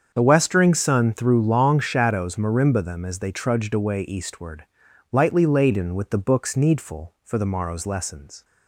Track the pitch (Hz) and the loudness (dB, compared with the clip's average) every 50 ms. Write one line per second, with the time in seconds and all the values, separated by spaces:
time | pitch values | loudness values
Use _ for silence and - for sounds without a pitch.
0 | _ _ _ 123 120 131 147 165 - - - 185 180 175 165 - - - 139 123 | _ _ _ 0 4 6 6 4 4 2 2 4 4 4 4 2 0 2 2 2
1 | 117 113 110 - 120 123 123 117 107 107 110 120 131 139 147 147 - - - 131 | 2 2 0 0 2 2 2 4 2 2 2 2 4 4 2 2 0 -2 0 2
2 | 117 117 107 95 90 90 - - 104 107 110 123 139 147 127 107 85 85 87 85 | 2 2 0 0 -4 -4 -4 -4 -2 0 0 2 2 2 2 2 -2 -2 -8 -8
3 | 90 90 90 92 101 98 92 - - 131 120 117 110 107 110 107 104 107 101 98 | -8 -8 -8 -6 -6 -6 -6 -4 -2 -2 -2 -2 -2 -2 -4 -2 -2 -2 -2 -4
4 | 95 - 98 92 85 - - - 87 82 78 76 - _ _ _ _ _ _ _ | -4 -6 -6 -8 -8 -10 -12 -12 -14 -14 -14 -16 -20 _ _ _ _ _ _ _
5 | _ _ - 131 151 170 - 175 170 151 143 139 139 135 104 101 87 87 90 95 | _ _ 0 2 2 2 2 2 2 4 4 4 2 2 2 0 -2 -2 -4 -4
6 | 104 _ - 101 98 - 131 123 - - - 131 143 156 160 131 - - 82 78 | -4 _ -4 -4 0 0 0 0 0 -4 -2 0 2 2 0 0 -2 -12 -12 -12
7 | 80 85 _ _ _ - - 110 104 98 95 92 90 85 85 85 - 101 98 92 | -14 -16 _ _ _ -6 -4 -2 -2 -2 -2 -4 -4 -4 -6 -6 -6 -6 -6 -6
8 | - - 82 73 71 - - - _ _ _ _ _ | -6 -8 -12 -14 -18 -20 -20 -20 _ _ _ _ _